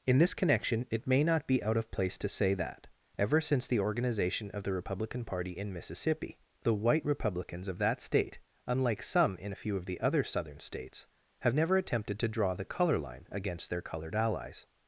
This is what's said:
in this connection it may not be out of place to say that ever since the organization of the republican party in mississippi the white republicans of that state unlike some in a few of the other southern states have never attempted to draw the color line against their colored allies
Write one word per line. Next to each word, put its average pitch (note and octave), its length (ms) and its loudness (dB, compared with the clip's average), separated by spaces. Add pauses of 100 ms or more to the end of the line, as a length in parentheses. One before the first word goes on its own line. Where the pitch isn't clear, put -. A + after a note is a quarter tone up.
in B2+ 100 6
this E3 160 6
connection A#2+ 560 0
it A2+ 160 -2
may C3 180 4
not E3 240 2
be C3 140 2
out A2 160 2
of A2+ 140 -2
place F#2 260 0
to G2+ 120 -2
say G2 260 2
that - 320 -6 (320)
ever A2+ 200 4
since C#3 280 0
the A#2+ 120 2
organization G#2 720 0
of G2 140 -6
the G2 100 0
republican G2 500 -4
party F2+ 280 -2
in F#2+ 220 -4
mississippi - 640 -4 (240)
the A#2 100 4
white A#2 320 2
republicans F#2 640 -2
of F#2 120 -4
that G#2+ 200 2
state - 400 0 (260)
unlike B2 380 0
some B2+ 340 2
in G2 140 -6
a F#2+ 80 -8
few G#2 180 0
of F2 100 -2
the F#2 140 -4
other C#3 220 2
southern D#2 380 -4
states - 480 -10 (320)
have B2 140 2
never E3 220 2
attempted A2 440 -2
to A2+ 80 0
draw G2+ 260 0
the F#2+ 100 -6
color D#3+ 340 0
line C2 340 -8
against F#2+ 380 -4
their F2 120 -2
colored E2 320 -6
allies A2 540 -2 (180)